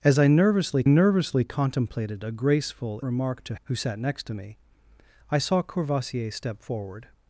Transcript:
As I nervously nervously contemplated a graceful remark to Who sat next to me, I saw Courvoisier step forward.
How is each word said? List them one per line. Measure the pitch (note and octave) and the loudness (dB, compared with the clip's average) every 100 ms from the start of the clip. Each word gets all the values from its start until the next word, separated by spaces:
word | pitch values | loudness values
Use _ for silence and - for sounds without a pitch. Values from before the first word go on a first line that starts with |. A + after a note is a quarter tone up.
As | D3 C#3 | 4 6
I | C#3+ | 6
nervously | D3+ G3+ G3+ - C3+ B2+ | 6 6 2 0 0 4
nervously | D3 G3 F#3+ - C3 | 6 6 4 0 0
contemplated | A#2+ - C3+ C#3 A#2 - G#2+ G#2 | 0 0 -2 0 -2 -4 -6 -6
a | A2 | -8
graceful | A2+ C3+ D3 - - A#2 G#2+ | -2 2 2 0 -8 -8 -6
remark | C3+ B2 C3 B2 | -4 -4 -4 -6
to | - A2+ | -10 -12
Who | - A#2+ | -6 -4
sat | C3 G#2 | -4 -4
next | B2+ C#3+ - | -6 -6 -10
to | |
me, | G#2+ G2 A2 _ _ _ - _ _ _ | -10 -10 -18 _ _ _ -20 _ _ _
I | D3 | -4
saw | - F#3 | 0 -2
Courvoisier | - F#3 D3 C#3 - B2+ A2+ | 0 -6 -2 -2 -2 -6 -6
step | - B2 G2+ | -6 -10 -10
forward. | - A2+ G2 G2+ B2 _ | -8 -8 -8 -14 -18 _